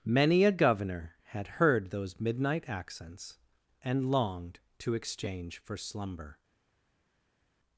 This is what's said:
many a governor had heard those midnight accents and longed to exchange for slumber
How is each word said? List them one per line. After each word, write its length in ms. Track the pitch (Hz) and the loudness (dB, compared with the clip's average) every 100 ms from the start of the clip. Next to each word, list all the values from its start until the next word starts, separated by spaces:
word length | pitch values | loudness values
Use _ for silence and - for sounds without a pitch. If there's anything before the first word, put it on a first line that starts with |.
many 380 | 110 123 147 175 | 2 4 6 6
a 60 | 202 | 6
governor 640 | 180 147 101 98 90 80 _ | 6 4 4 0 -4 -8 _
had 360 | _ 104 98 - | _ -8 -8 4
heard 300 | 165 120 95 | 4 4 0
those 280 | 101 95 - | -6 -6 -2
midnight 480 | 110 120 139 160 - | -2 0 -2 -2 -4
accents 720 | 98 87 - 82 92 - - _ _ _ _ | -8 -8 -14 -14 -14 -16 -20 _ _ _ _
and 280 | 127 131 131 | -2 0 2
longed 500 | 135 107 90 87 - _ _ | 2 2 -4 -10 -14 _ _
to 160 | - | -4
exchange 640 | 113 - - 104 92 87 - | -4 -4 -8 -8 -8 -10 -12
for 180 | - | -12
slumber 640 | 101 - 107 98 87 76 - _ _ _ _ _ _ _ _ _ _ _ _ _ | -10 -8 -8 -8 -8 -12 -16 _ _ _ _ _ _ _ _ _ _ _ _ _